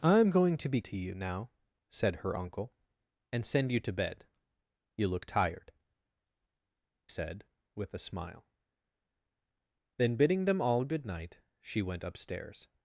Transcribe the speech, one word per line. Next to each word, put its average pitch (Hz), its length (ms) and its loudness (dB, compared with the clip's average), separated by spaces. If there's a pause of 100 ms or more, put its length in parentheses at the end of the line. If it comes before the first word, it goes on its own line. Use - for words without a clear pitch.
"I'm 202 280 8
going 175 260 6
to - 120 -4
be 127 140 2
to - 140 -8
you 92 180 -4
now," 95 340 -4 (400)
said 92 280 0
her 87 200 -2
uncle, 90 360 -6 (600)
"and 120 120 -2
send 135 260 0
you 120 100 2
to 113 100 -4
bed. 92 360 -4 (720)
You 104 100 2
look 90 180 -2
tired." - 480 -2 (1300)
"Said, 85 400 -8 (280)
with 101 220 -8
a - 20 -8
smile. 87 480 -10 (1500)
Then 120 180 2
bidding 180 300 4
them 190 160 2
all 120 220 2
good 147 200 -4
night, 85 360 -8 (200)
she - 220 -2
went 90 220 -4
upstairs. - 640 -10 (160)